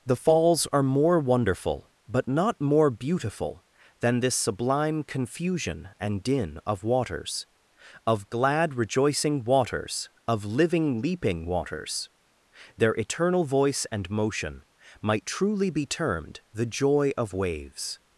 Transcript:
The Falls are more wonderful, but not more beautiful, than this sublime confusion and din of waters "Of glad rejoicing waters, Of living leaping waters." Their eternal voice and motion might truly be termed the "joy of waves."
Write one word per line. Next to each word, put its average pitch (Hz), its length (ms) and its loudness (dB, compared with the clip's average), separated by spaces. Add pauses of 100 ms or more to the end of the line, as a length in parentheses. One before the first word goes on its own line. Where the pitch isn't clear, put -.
The 127 120 2
Falls 160 600 4
are 143 100 4
more 143 360 4
wonderful, 120 720 0 (160)
but 120 220 -2
not 175 320 0
more 147 280 4
beautiful, 117 760 -4 (340)
than 120 220 2
this 127 160 0
sublime 143 680 0
confusion 127 880 -4 (100)
and 101 240 -2
din 98 420 -2
of 104 200 -4
waters 120 640 -4 (600)
"Of 110 240 0
glad 139 440 0
rejoicing 135 680 0
waters, 120 680 0 (200)
Of 107 160 -2
living 147 560 0
leaping 110 460 -2
waters." 82 640 -6 (640)
Their 113 180 4
eternal 175 480 0
voice 139 480 2
and 98 180 -6
motion 107 560 -4 (360)
might 107 260 0
truly 196 440 0
be 147 140 -2
termed 87 580 -6 (100)
the 113 140 -2
"joy 139 500 2
of 117 160 -2
waves." 82 680 -6 (180)